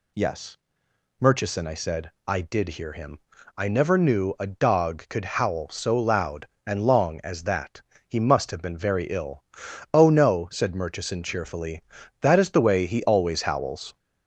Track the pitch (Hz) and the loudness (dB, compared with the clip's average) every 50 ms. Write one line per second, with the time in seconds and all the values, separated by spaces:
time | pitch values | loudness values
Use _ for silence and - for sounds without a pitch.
0 | _ _ _ 104 101 71 71 - - - - _ _ _ _ _ _ _ _ _ | _ _ _ -2 -2 -2 -4 -8 -16 -18 -20 _ _ _ _ _ _ _ _ _
1 | _ _ _ _ 127 135 131 - 107 92 - 92 82 80 80 - - 90 82 82 | _ _ _ _ 4 4 4 4 -2 -4 -4 -6 -6 -6 -8 -8 -6 -4 -4 -6
2 | 80 80 _ _ _ - 98 95 87 - - 110 98 90 - - 82 78 76 78 | -6 -10 _ _ _ -4 -4 -4 -4 -2 -2 -2 -2 -2 -6 -10 -12 -12 -10 -12
3 | 76 71 73 - _ _ _ _ - - _ - 98 101 104 123 147 160 185 185 | -14 -14 -16 -18 _ _ _ _ -20 -20 _ -6 -4 -2 0 0 2 4 4 4
4 | 175 147 117 101 95 95 - - 101 98 95 _ 143 120 104 90 87 82 85 80 | 4 4 2 2 0 -2 -4 -4 -8 -8 -2 _ 2 2 4 2 0 -2 -6 -10
5 | - _ - 113 95 92 - - 123 104 85 82 76 - - - - 120 113 123 | -14 _ -8 -6 -6 -4 -4 -2 -2 -2 -2 -6 -8 -10 -12 -6 -2 0 0 0
6 | 113 110 110 101 87 76 73 73 - _ _ _ _ 104 101 101 104 123 131 117 | 2 2 2 2 0 -2 -8 -12 -16 _ _ _ _ -6 -4 0 4 4 4 4
7 | 95 82 80 78 - - 90 82 82 104 95 80 71 - _ - _ _ _ _ | 4 0 -4 -10 -10 -10 -10 -6 -4 -4 -4 -4 -6 -10 _ -20 _ _ _ _
8 | _ _ - 113 110 127 139 120 - - - 85 85 87 85 82 95 104 98 92 | _ _ -4 0 4 4 4 4 2 -4 -10 -8 -8 -8 -8 -4 -2 -2 -2 -2
9 | 85 - 95 92 78 69 71 - _ _ _ - - - - - - _ - 156 | -2 -4 -4 -6 -6 -8 -12 -16 _ _ _ -18 -16 -16 -16 -16 -8 _ 6 8
10 | 160 160 156 151 147 123 95 87 85 87 - - 117 95 85 92 92 85 - - | 8 8 8 6 6 4 2 0 -4 -8 -4 -4 -2 -2 -2 -4 -6 -6 -6 -8
11 | 90 - 95 87 85 - - 90 82 - - 85 82 82 80 80 _ _ - - | -8 -8 -8 -8 -8 -6 -6 -8 -8 -6 -8 -8 -6 -6 -8 -10 _ _ -20 -20
12 | - - _ _ - 135 170 185 190 - - 165 117 107 98 92 92 82 101 117 | -20 -20 _ _ 4 4 6 6 4 4 2 4 4 6 4 4 2 0 -2 -2
13 | - 113 107 98 87 85 82 78 - 87 73 69 67 67 69 - - - _ _ | 2 4 2 4 2 0 -4 -2 -2 -4 -4 -2 -4 -6 -8 -10 -12 -16 _ _
14 | _ _ _ _ _ | _ _ _ _ _